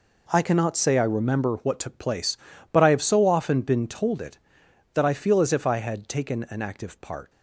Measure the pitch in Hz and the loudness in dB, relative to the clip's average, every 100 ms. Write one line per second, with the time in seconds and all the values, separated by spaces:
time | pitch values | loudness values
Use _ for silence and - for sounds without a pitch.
0 | _ _ _ 170 170 170 165 - 151 131 | _ _ _ 0 2 2 2 0 2 2
1 | 113 107 113 135 127 110 135 131 - _ | 2 0 0 0 0 -2 -4 -4 -10 _
2 | 131 101 - - - - - 165 156 147 | -6 -4 -6 -8 -16 -20 0 4 6 4
3 | - 208 196 170 - 139 123 120 113 - | 2 2 4 2 0 -2 0 -2 -2 -4
4 | 220 180 76 - _ _ _ _ _ - | -4 -4 -10 -16 _ _ _ _ _ 0
5 | 143 139 196 196 143 151 135 117 113 107 | 0 0 2 2 2 0 0 -2 -4 -8
6 | 104 147 135 120 117 107 104 - 92 - | -6 -8 -4 -6 -6 -8 -8 -8 -12 -14
7 | - 76 65 _ | -12 -12 -12 _